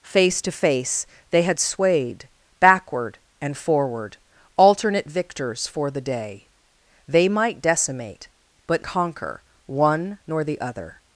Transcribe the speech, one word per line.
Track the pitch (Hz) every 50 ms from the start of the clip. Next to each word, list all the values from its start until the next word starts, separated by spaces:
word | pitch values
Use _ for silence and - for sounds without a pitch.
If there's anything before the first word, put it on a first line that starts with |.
Face | _ - - 196 185 185 180 -
to | - 190
face | - - - 160 139 127 127 - - - - - - - _ _
they | - 170 170
had | 185 175 -
swayed | - - - - 190 190 180 151 127 120 107 - - _ _ _ _ _ _ _
backward | 180 185 190 185 - - - 123 120 110 - - _ _ _ _
and | 147 139 127
forward, | - - - 156 143 139 131 117 113 107 101 - _ _ _ _ _ _ _ _
alternate | - 185 202 202 202 - 214 202 - - 151
victors | 147 180 175 - - - 139 120 113 - -
for | - - 156 147 143
the | 139 139
day; | 123 135 131 117 110 107 101 104 _ _ _ _ _ _ _ _ _ _ _ _ _
they | - 147 165 180
might | 190 208 214 220 240 - -
decimate, | 135 160 165 - - - 131 127 117 107 90 _ - - _ _ _ _ _ _ _
but | - 165 165
conquer | - - - 185 175 170 151 - - 73 - - _ _ _ _ _
one | - 135 139 151 151 156 160 175 196 208 - _
nor | - 156 156
the | 151 151 147 -
other. | 127 127 113 101 85 82 - _ _ _ _